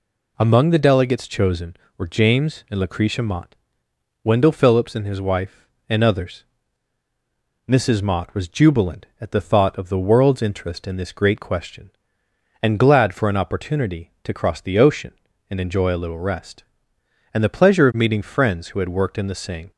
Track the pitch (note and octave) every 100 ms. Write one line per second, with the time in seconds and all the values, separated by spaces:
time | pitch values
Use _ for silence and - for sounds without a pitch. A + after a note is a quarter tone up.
0 | _ _ _ _ A2+ A2+ D#3 E3 C#3+ C3
1 | B2+ B2 - - F#2+ F2 E2+ - _ -
2 | F2 - A2 B2+ D#3 - _ G2+ F#2 -
3 | G#2+ - A2+ F2 - _ _ _ _ _
4 | _ _ A2 A#2 D3+ - C3 A#2 A2+ A2+
5 | G2+ G2 F#2+ F#2 F#2+ _ _ _ _ A2
6 | A2+ F#2 F2 - _ _ _ _ _ _
7 | _ _ _ _ _ _ - B2+ - A2
8 | G2 F2 F2 G#2 F2+ - D3+ B2+ F2+ -
9 | _ _ A2 G#2+ - G#2+ G2 - F#2 F#2+
10 | F#2+ A#2 C#3 C3 A2 F#2+ - E2+ - F#2
11 | F#2 - G2+ G#2+ - F#2+ - - F#2+ _
12 | _ _ _ _ _ _ A2 G#2 C3 C#3+
13 | G#2+ - G#2+ G2+ F#2 F#2+ - D3+ A2+ E2+
14 | E2 _ - G2+ F#2+ E2 F#2 F#2+ D3 -
15 | - _ _ _ _ F#2+ F2+ F#2+ F#2 F2
16 | E2+ E2 F#2 F2+ - - _ _ _ _
17 | _ _ _ A2 G#2+ - F#3+ F3+ C3+ A2+
18 | A2+ G#2+ - - B2+ F2 - G2+ F2+ F2+
19 | F#2+ - G2 F#2 - E2+ E2